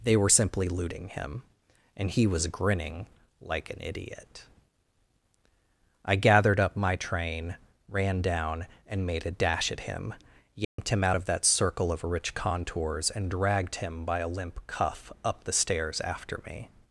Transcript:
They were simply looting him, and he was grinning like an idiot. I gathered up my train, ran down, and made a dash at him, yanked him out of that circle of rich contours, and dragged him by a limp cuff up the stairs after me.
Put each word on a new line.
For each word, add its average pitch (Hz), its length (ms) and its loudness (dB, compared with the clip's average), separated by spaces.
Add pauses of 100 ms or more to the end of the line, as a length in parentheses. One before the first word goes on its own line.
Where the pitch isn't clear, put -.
They 113 140 6
were 101 120 6
simply 98 420 4
looting 87 400 -4
him, - 340 -8 (540)
and 98 140 -2
he 117 140 4
was 85 220 2
grinning 82 600 -2 (340)
like 80 280 -6
an - 120 -10
idiot. - 600 -10 (1600)
I 98 100 4
gathered 104 440 8
up 95 180 2
my 95 180 2
train, 85 600 -4 (340)
ran 98 320 2
down, 82 440 0 (220)
and 98 180 -2
made 82 200 -2
a 85 60 -2
dash 85 400 0
at - 100 -8
him, - 320 -8 (420)
yanked - 340 -6
him 98 140 2
out 92 140 4
of 90 100 -2
that - 200 -2
circle 90 460 2
of 80 140 -4
rich 85 300 -4
contours, 82 760 -2
and 95 200 -4
dragged 95 460 0
him 82 280 -8
by 85 140 0
a 85 100 -2
limp 87 380 -6
cuff - 440 -2 (140)
up - 200 -4
the - 80 -4
stairs 80 480 0
after - 440 -6
me. 107 240 -12 (220)